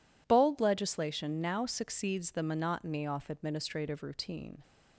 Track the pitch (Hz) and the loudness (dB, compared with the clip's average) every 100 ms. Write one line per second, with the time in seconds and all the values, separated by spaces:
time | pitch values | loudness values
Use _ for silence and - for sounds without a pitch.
0 | _ _ _ 233 294 285 214 202 202 - | _ _ _ 8 8 6 2 4 0 -2
1 | 156 147 151 156 170 196 247 - - - | -2 -2 -4 -2 -2 -2 -2 -4 -6 -4
2 | 196 190 170 - 160 156 165 175 165 151 | -2 -2 -4 -4 -2 0 0 -2 -2 -4
3 | 147 143 - 151 156 151 - 160 151 147 | -2 -4 -6 -6 -4 -4 -4 -4 -4 -4
4 | 143 143 - 156 - - - _ _ | -8 -8 -8 -8 -10 -16 -20 _ _